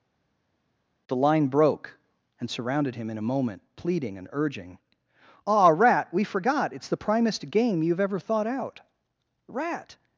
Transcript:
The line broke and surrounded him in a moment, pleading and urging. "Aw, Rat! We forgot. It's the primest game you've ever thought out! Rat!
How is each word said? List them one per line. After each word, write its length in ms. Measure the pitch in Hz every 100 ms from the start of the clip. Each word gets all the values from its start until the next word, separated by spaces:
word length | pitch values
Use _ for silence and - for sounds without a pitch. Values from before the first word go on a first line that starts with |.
| _ _ _ _ _ _ _ _ _ _ -
The 80 | 127
line 300 | 143 156 139
broke 520 | 139 156 107 - - _ _ _ _
and 100 | 120
surrounded 460 | - 120 143 139 120
him 140 | 113
in 80 | 110
a 40 |
moment, 400 | 107 135 123 92 _ -
pleading 420 | 175 180 120 95
and 100 | 92
urging. 460 | 139 151 107 87 90 _ _ _ _ - _ -
"Aw, 220 | 208 180
Rat! 400 | 156 233 170 -
We 120 | 175
forgot. 480 | 214 196 190 294 156
It's 160 | 131 -
the 80 | 170
primest 540 | - 220 233 - 147
game 320 | 202 247 175
you've 180 | 160 170
ever 180 | 196 190
thought 280 | - 220 214
out! 340 | 269 123 - _ _ _ _ _ _ -
Rat! 500 | 233 330 269 - - _